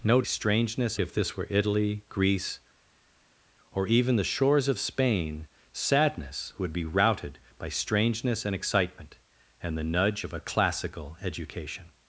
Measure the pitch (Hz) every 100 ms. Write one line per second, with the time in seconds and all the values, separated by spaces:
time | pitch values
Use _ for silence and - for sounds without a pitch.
0 | 110 127 123 - 107 107 117 - 120 -
1 | 87 - 95 - 90 98 101 104 104 104
2 | _ 98 95 98 - - _ _ _ _
3 | _ _ _ _ _ _ _ 98 98 117
4 | 123 117 - - 135 147 131 120 - -
5 | 131 101 80 78 78 _ _ - - 139
6 | 151 - 69 - - - 90 82 80 87
7 | 107 107 71 71 _ _ 80 - - 104
8 | 117 110 127 113 104 95 - 101 90 -
9 | 76 - _ _ _ _ 85 80 78 87
10 | 101 104 80 - - - 95 - 87 -
11 | 76 82 98 80 80 90 76 - 85 _